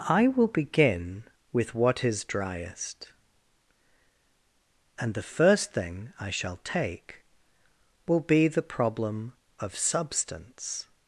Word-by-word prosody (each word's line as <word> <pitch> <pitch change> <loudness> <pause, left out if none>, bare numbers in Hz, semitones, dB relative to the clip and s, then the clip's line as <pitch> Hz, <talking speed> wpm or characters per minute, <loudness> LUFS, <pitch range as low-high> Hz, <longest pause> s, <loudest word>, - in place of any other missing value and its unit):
I 225 +5 +6
will 250 -3 +4
begin 125 - +2 0.3
with 115 -1 -1
what 125 +2 +3
is 110 -4 0
driest, 95 -3 -6 1.9
and 115 - -3
the - - -6
first 200 +5 +4
thing 95 +5 -6
I 100 -1 -7
shall 90 -1 -4
take - - -5 0.8
will 170 0 +3
be 155 0 +5
the 160 +1 0
problem 110 0 -3 0.3
of - - -8
Substance. - - -2
120 Hz, 110 wpm, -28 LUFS, 100-160 Hz, 1.9 s, I